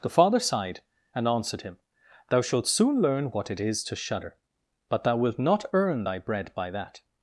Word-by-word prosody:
The - - -3
father 190 +9 +6
sighed, 100 - -2 0.3
and 120 -1 -1
answered 115 -1 -1
him 95 -3 -13 0.5
"thou 125 0 +5
shalt 125 -1 -1
soon 245 +4 +4
learn 140 -1 +1
what 105 -3 -5
it - - -6
is 110 +1 -1
to - - -5
shudder, - - -6 0.5
but - - -1
thou 120 -1 +3
wilt 120 -1 0
not 200 +11 +3
earn 185 - +2
thy 95 -1 -3
bread 100 +2 -5
by 90 - -5
that." 100 -1 -9
120 Hz, 200 wpm, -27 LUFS, 105-170 Hz, 0.5 s, father